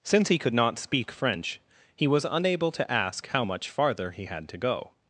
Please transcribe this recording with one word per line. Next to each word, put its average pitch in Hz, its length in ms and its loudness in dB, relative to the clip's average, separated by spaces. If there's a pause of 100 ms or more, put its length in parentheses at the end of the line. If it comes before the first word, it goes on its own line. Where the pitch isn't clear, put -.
Since 208 260 4
he 180 80 6
could 123 180 0
not 117 260 4
speak - 320 -2
French, - 480 -4 (360)
he 151 120 0
was 143 220 4
unable 170 420 0
to - 200 -4
ask 101 360 -2
how 131 160 0
much 95 280 -4
farther 123 420 0
he 95 140 -10
had 80 260 -8
to - 80 -12
go. 117 340 -2 (180)